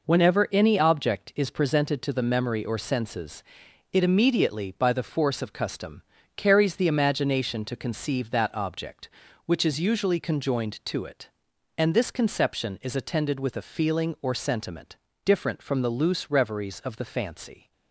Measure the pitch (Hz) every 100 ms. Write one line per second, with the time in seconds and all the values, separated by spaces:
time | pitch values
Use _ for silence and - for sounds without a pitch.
0 | - 170 175 180 202 196 220 208 160 160
1 | 123 101 - - 135 - 139 151 147 143
2 | - 127 120 123 127 110 98 110 - 127
3 | 110 - 78 - _ - - _ _ 185
4 | 180 185 247 233 131 107 98 - 127 123
5 | - - 147 - 120 - 104 - 85 76
6 | _ _ _ - 202 202 202 - 180 151
7 | 143 135 139 135 127 110 107 123 123 113
8 | - 127 113 120 110 110 98 - - -
9 | - - - _ - 170 160 139 180 226
10 | 190 175 - 151 135 120 110 - - 135
11 | 90 - - _ _ _ _ - 160 175
12 | 247 - 226 - 143 - 107 95 131 131
13 | - 160 147 135 135 113 - - 156 160
14 | 165 - 131 127 - 117 - 80 - -
15 | _ _ - 196 - - - 135 123 120
16 | 160 180 - 143 117 104 101 - 131 110
17 | 123 127 95 80 - - _ _ _